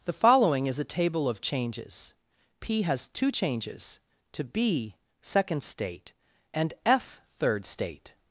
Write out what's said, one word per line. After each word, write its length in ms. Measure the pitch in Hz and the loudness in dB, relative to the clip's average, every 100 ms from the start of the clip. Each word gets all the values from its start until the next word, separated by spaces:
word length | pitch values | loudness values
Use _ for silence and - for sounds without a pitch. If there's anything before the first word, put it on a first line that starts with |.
The 120 | - - | -6 4
following 480 | 226 269 196 135 | 6 8 6 4
is 140 | 135 127 | 0 -2
a 40 | |
table 460 | 147 175 175 160 139 | -4 0 0 2 0
of 120 | 107 | -2
changes: 720 | - 135 120 117 - - - _ _ _ _ _ | -4 -2 -2 -6 -12 -16 -18 _ _ _ _ _
P 220 | - 220 | -4 -2
has 280 | 175 131 - | 0 -2 -4
two 220 | - 269 | -2 0
changes, 680 | - 165 120 - - - - _ _ _ | 0 -2 -2 -6 -12 -16 -20 _ _ _
to 140 | - | -10
B 500 | 127 214 240 156 110 - _ _ | -6 0 0 0 -2 -12 _ _
(second 400 | - 196 190 151 | 0 0 2 -4
state), 520 | - - 98 87 - _ _ _ _ | -6 -6 -6 -6 -18 _ _ _ _
and 220 | 156 160 - | -2 -2 0
F 340 | 214 254 - - _ _ | 2 2 0 -20 _ _
(third 260 | 139 107 | 0 0
state). 480 | 98 - 92 76 - _ _ | -6 -6 -6 -6 -20 _ _